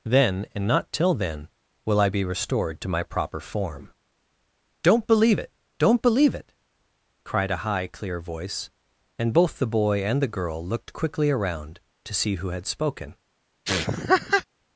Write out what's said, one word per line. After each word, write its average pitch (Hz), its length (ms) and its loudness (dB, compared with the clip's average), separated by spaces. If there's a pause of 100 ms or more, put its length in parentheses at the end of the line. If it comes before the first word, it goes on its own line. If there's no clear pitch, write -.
Then, 110 520 2
and 98 120 -2
not 139 240 0
till 180 220 0
then, 80 340 -4 (380)
will 104 140 2
I 101 100 4
be 98 140 0
restored 90 580 -2
to - 60 -6
my 85 160 0
proper 80 360 -4
form." 80 540 -8 (880)
"Don't 220 240 4
believe 220 340 4
it! - 140 -8 (260)
Don't 214 240 4
believe 156 340 4
it!" - 180 -12 (720)
cried 98 260 0
a 90 140 -4
high, 98 220 0
clear 90 340 -6
voice, 85 480 -8 (480)
and 117 160 0
both 170 260 4
the 120 80 0
boy 107 380 2
and 127 180 0
the 113 100 -2
girl 85 320 -4
looked 104 280 -6
quickly 156 360 -2
around 87 520 -4 (240)
to - 80 -10
see 104 220 0
who 92 140 -4
had 90 160 -6
spoken. - 500 -6 (1600)